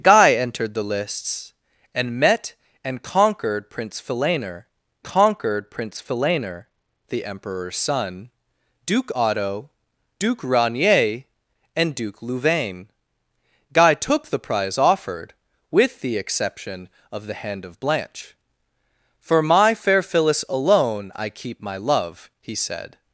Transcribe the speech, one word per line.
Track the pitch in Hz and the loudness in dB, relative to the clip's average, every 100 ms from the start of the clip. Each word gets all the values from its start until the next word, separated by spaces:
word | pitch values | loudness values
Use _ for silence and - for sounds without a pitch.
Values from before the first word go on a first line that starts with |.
Guy | 185 214 175 | 8 8 8
entered | 120 123 - 113 | 4 -2 -4 -6
the | 107 | -4
lists | 104 101 104 - - - - _ _ _ _ | -4 -4 -6 -10 -10 -10 -12 _ _ _ _
and | 123 123 120 | -6 -6 2
met | 151 226 - _ _ _ | 2 2 -4 _ _ _
and | 131 127 | -10 -8
conquered | - 185 214 208 113 104 98 | -2 2 2 2 -2 -2 -6
Prince | - 110 - | -10 -10 -10
Philaner | - 120 143 165 101 87 _ _ _ _ | -8 -4 -2 -2 -4 -12 _ _ _ _
conquered | - 185 214 208 117 104 104 | -4 2 2 2 -2 -2 -4
Prince | - 110 - | -10 -10 -10
Philaner, | - 120 143 165 104 87 - _ _ _ _ | -6 -2 0 -2 -4 -10 -16 _ _ _ _
the | 120 101 | -8 -6
Emperor's | 98 104 92 90 - | -10 -8 -6 -6 -6
son, | - 139 98 90 117 _ _ _ _ _ - | -4 -4 -4 -8 -18 _ _ _ _ _ -2
Duke | 220 262 | -2 -2
Otto, | 131 113 107 98 101 143 _ _ _ _ _ | 0 0 0 -2 -6 -12 _ _ _ _ _
Duke | 208 240 | -2 -2
Ranier, | 131 123 117 120 185 180 110 117 - _ _ _ _ - | 0 2 2 2 4 4 2 -2 -12 _ _ _ _ -2
and | 170 123 | -2 -2
Duke | 110 - | -8 -6
Louvain. | 117 127 143 165 110 90 98 _ _ _ _ _ _ _ _ | -8 -2 0 0 -4 -8 -18 _ _ _ _ _ _ _ _
Guy | 160 170 147 | 6 6 4
took | - 302 - | 0 -2 0
the | 135 | -6
prize | - 107 98 113 | -2 -4 -2 2
offered | 147 190 - 87 80 _ _ _ _ | 4 4 -2 -10 -12 _ _ _ _
with | 165 254 - | 2 2 0
the | 131 107 | -4 -4
exception | - - 101 - - 92 92 _ _ | -4 -4 -4 -6 -12 -12 -14 _ _
of | 104 104 | -12 -10
the | 101 | -8
hand | 107 98 90 | -8 -8 -10
of | 85 | -8
Blanche. | 135 151 90 - - _ _ _ _ _ _ _ _ _ | -4 -4 -6 -14 -18 _ _ _ _ _ _ _ _ _
"For | - 165 | 0 2
my | 156 175 214 | 4 6 4
fair | 220 - 190 | 2 2 0
Phyllis | - 170 156 147 - | 2 2 2 0 -2
alone | 135 143 202 127 107 98 - | -2 4 4 4 -2 -8 -10
I | 107 | -10
keep | - 123 - | -8 -12 -10
my | 104 98 | -8 -6
love," | 113 139 85 82 - _ | 0 0 0 -10 -20 _
he | - 107 | -12 -8
said. | - 85 98 _ _ | -6 -8 -10 _ _